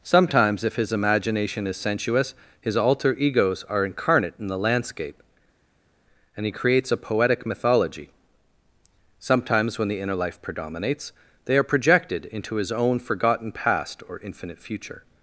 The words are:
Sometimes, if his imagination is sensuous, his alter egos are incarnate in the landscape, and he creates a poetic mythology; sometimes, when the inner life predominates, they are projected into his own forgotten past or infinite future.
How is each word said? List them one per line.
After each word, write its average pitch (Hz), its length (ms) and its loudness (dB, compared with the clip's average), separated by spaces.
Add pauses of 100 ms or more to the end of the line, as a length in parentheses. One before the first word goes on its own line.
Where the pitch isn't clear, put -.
Sometimes, 117 600 4
if 110 140 -2
his 113 140 -2
imagination 104 760 0
is 95 100 -4
sensuous, 113 560 -2 (260)
his 107 160 -4
alter 127 380 2
egos 117 560 0
are 101 160 0
incarnate 98 540 0
in 104 80 -6
the 95 100 -2
landscape, 107 640 -2 (1160)
and 107 80 -6
he 107 60 0
creates 127 400 2
a 117 60 2
poetic 117 500 0
mythology; 104 640 0 (1120)
sometimes, 117 580 0
when 110 80 0
the 101 140 -4
inner 98 160 -2
life 90 240 -4
predominates, 85 720 -6 (320)
they 131 120 2
are 139 60 4
projected 139 600 2
into 110 320 -6
his 101 160 -2
own 120 260 2
forgotten 113 540 0
past - 560 -2
or 90 100 -10
infinite 90 400 -12
future. - 460 -12 (180)